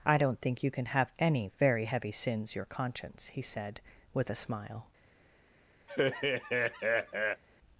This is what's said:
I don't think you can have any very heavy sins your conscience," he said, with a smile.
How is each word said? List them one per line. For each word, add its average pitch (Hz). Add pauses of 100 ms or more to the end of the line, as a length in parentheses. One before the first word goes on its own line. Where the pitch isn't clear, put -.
I 151
don't 135
think 123
you 139
can 127
have 127
any 143
very 120
heavy 110
sins 107
your 95
conscience," -
he -
said, 104 (320)
with 131
a 131
smile. 110 (3000)